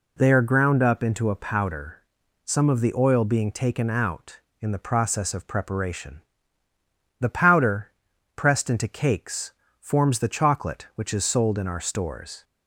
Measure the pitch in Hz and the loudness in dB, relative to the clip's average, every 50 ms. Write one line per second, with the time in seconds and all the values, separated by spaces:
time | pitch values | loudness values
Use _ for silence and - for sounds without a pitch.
0 | _ _ _ - 131 131 135 131 120 117 131 135 139 143 143 131 127 120 117 - | _ _ _ 2 4 6 6 4 4 4 2 2 4 4 4 4 4 2 2 2
1 | 120 113 107 - 113 107 101 - - - 110 104 101 95 80 73 73 76 - _ | 0 -2 -2 0 0 -2 -2 -4 -6 -4 -2 -2 -2 -2 -4 -8 -12 -14 -16 _
2 | _ _ _ _ _ _ _ _ _ - - 147 147 143 135 117 117 113 - 120 | _ _ _ _ _ _ _ _ _ -4 0 2 2 2 2 2 0 0 0 2
3 | 127 135 131 120 113 104 120 113 107 104 - - 131 123 117 - 117 113 110 120 | 2 4 4 2 2 2 0 0 0 -2 -4 -2 -4 -2 -2 -2 -4 -2 -2 -2
4 | 117 95 80 - _ - - - _ _ _ _ - 107 101 95 - - 123 117 | -2 -2 -4 -8 _ -20 -20 -20 _ _ _ _ -6 -6 -6 -6 -4 -2 0 0
5 | 117 107 - 107 98 - - 92 - - - 104 95 - 98 95 95 90 85 - | 0 0 -2 -4 -4 -4 -6 -8 -10 -4 -6 -6 -4 -2 -4 -4 -4 -4 -6 -8
6 | - 69 69 80 _ _ _ _ _ _ _ _ _ _ _ _ _ _ _ _ | -12 -16 -18 -18 _ _ _ _ _ _ _ _ _ _ _ _ _ _ _ _
7 | _ _ _ _ 123 117 - - 170 175 175 165 131 110 101 104 107 _ _ _ | _ _ _ _ -4 -4 -2 4 6 6 6 6 4 2 0 -2 -6 _ _ _
8 | _ _ _ _ _ _ _ - - 147 143 - - - 123 104 - 107 - - | _ _ _ _ _ _ _ 0 2 2 2 2 0 -2 -2 -2 -2 -6 -4 -2
9 | - 143 107 85 _ - - - - - _ _ _ _ _ _ - - - 143 | 0 0 0 0 _ -10 -10 -10 -10 -12 _ _ _ _ _ _ -6 -2 0 2
10 | 143 143 127 - - 110 - - 156 147 143 - - 85 78 - - - _ - | 2 2 2 0 -2 -4 -2 0 0 0 0 0 -4 -8 -8 -8 -14 -14 _ -8
11 | 110 - - 104 - - - 123 113 110 104 104 95 92 90 85 - - - 107 | -6 -4 -4 -2 -2 0 0 2 2 2 0 -2 -4 -4 -6 -6 -6 -6 -4 -4
12 | 90 80 65 - - - - - _ _ _ _ _ | -6 -6 -8 -12 -14 -16 -18 -20 _ _ _ _ _